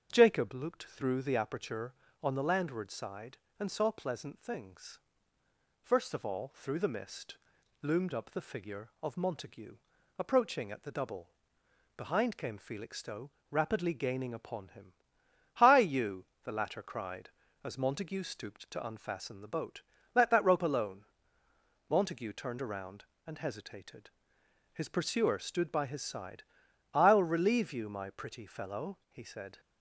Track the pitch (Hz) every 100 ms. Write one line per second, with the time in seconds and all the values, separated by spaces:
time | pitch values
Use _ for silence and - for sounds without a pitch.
0 | _ - 226 - 113 127 156 - - -
1 | 135 131 135 120 107 113 - 113 120 _
2 | _ _ 147 135 147 190 175 117 101 -
3 | 107 98 117 - _ _ 202 - 220 -
4 | 139 117 143 - - 220 95 90 - -
5 | _ _ _ _ _ _ _ _ - 247
6 | - 135 110 95 131 - - 156 185 107
7 | 98 - - - _ _ _ _ 143 170
8 | 185 127 - - - 120 98 101 113 _
9 | 156 180 180 156 - - 107 104 _ _
10 | _ - - - - - 107 104 147 131
11 | 127 98 82 _ _ _ _ _ _ -
12 | 113 175 247 - 131 104 - 107 113 -
13 | - 107 139 _ _ 147 151 214 175 131
14 | 127 131 127 117 - 110 95 - 107 _
15 | _ _ _ _ _ - 240 277 190 135
16 | 110 95 - _ - 107 104 - - 117
17 | 95 92 - _ _ _ 131 131 131 143
18 | 180 190 180 - 107 - - - 113 110
19 | - 95 - 101 107 165 107 - _ _
20 | _ 247 233 226 202 180 170 135 104 95
21 | - _ _ _ _ _ _ _ _ 160
22 | 202 147 113 - 131 120 127 101 95 101
23 | - _ - 156 156 107 - 101 - 110
24 | - _ _ _ _ _ _ - 156 -
25 | 165 233 196 101 - - 165 156 139 139
26 | - 123 95 - - _ _ _ _ 143
27 | 180 214 170 165 185 240 185 123 107 101
28 | 95 - - - 101 - 95 101 165 190
29 | _ - 113 110 98 - _ _